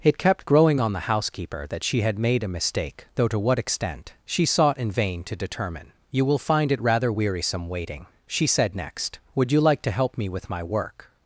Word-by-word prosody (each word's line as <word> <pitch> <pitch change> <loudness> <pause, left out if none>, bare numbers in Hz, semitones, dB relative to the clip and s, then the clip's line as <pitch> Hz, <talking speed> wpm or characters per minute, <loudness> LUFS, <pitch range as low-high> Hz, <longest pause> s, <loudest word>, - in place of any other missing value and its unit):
It 150 - +5
kept 190 +1 +2
growing 150 -1 +6
on 110 -4 0
the 90 - -4
housekeeper 90 -7 -3
that - - -7
she 125 - +1
had 110 -1 0
made 120 +1 +1
a 105 - -3
mistake 90 -2 -3
though 120 - +3
to 110 -1 -2
what 125 +5 +2
extent 120 - -4
she 170 - +1
sought 150 -3 +4
in 115 -4 -2
vain 95 -4 -2
to 85 - -7
determine. 85 -4 -7 0.2
"You 135 0 +2
will 145 +1 +3
find 155 -2 +1
it 140 - +1
rather 115 +1 +2
wearisome 95 -5 -2
waiting," 85 -4 -8 0.2
she - - 0
said - - +3
next;" - - -6 0.2
would 130 -1 +1
you 150 +1 +5
like 150 -3 +4
to - - -1
help 130 -1 -1
me 100 -4 -3
with 95 +1 -8
my 90 -2 -5
work?" 85 - -5
115 Hz, 220 wpm, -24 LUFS, 95-135 Hz, 0.2 s, growing